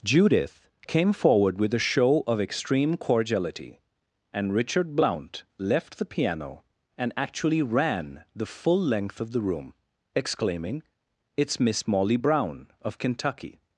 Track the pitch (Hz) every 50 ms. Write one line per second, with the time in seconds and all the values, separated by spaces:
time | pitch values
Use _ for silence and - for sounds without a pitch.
0 | - 101 123 165 202 208 135 92 69 - - _ _ _ _ _ - - - 160
1 | 175 202 202 - - 156 120 104 101 95 92 95 104 104 117 113 - - - 139
2 | 123 127 147 156 - - 117 107 101 92 - - - - 139 135 143 151 170 -
3 | - - 123 113 113 110 113 98 90 82 - - 69 62 62 _ _ _ _ _
4 | _ _ _ _ _ _ - 104 101 98 98 110 123 - - 180 180 160 147 151
5 | 156 120 90 76 71 - - - - _ _ - 95 98 123 165 - - - -
6 | 202 - - - 135 98 85 78 73 69 67 - _ _ _ _ _ _ _ -
7 | 127 120 - 123 139 - - - - 156 160 160 147 120 110 131 160 156 113 90
8 | 78 71 69 - - _ _ 104 110 - - - - 170 175 196 190 147 113 104
9 | 101 98 - - 113 113 117 123 104 95 87 76 67 65 - _ _ _ _ _
10 | _ _ _ 143 - - - - 120 98 87 85 82 90 127 156 - _ _ _
11 | _ _ _ _ _ _ _ - 147 - - - 127 113 104 - - - 104 95
12 | 98 101 117 120 117 143 156 147 117 82 69 65 65 _ _ _ - 110 - _
13 | - 127 123 - - 143 131 - - - - _ _ _ _